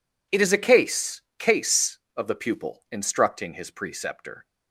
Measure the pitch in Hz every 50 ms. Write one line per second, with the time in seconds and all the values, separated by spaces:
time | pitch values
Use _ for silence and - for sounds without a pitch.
0 | _ _ _ _ _ _ - 196 202 185 202 196 - - 247 208 - - - -
1 | - - - - _ _ _ _ - - 220 160 - - - - - - - _
2 | _ _ _ 123 107 104 104 - - 120 104 - - 67 - _ _ _ 117 104
3 | 101 - - - 113 98 - - 104 87 80 92 87 - _ - 101 87 - -
4 | - 80 - _ - - 58 - _ _ _ _ _ _